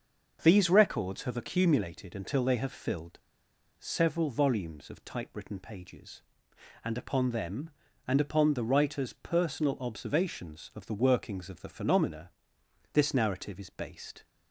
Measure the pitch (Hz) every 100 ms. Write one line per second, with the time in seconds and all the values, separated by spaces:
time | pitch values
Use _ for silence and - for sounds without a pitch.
0 | _ _ _ _ 160 202 175 190 202 -
1 | 92 95 - 113 - 180 185 139 87 85
2 | 90 98 92 139 127 123 127 - - 90
3 | 85 - _ _ _ _ _ _ - -
4 | 165 151 156 120 143 113 82 78 - -
5 | - 123 117 104 - 98 - 101 87 78
6 | - - _ _ _ _ - - 120 113
7 | - 135 127 113 87 107 160 _ _ _
8 | - 135 143 156 151 131 113 139 147 -
9 | 131 - - 170 170 - 147 127 127 110
10 | 113 147 185 - 85 76 - - - 104
11 | 131 123 - 95 90 90 95 - 107 185
12 | 127 78 85 _ _ _ _ _ _ 147
13 | 143 131 110 92 - 92 98 - 80 87
14 | - - _ _ _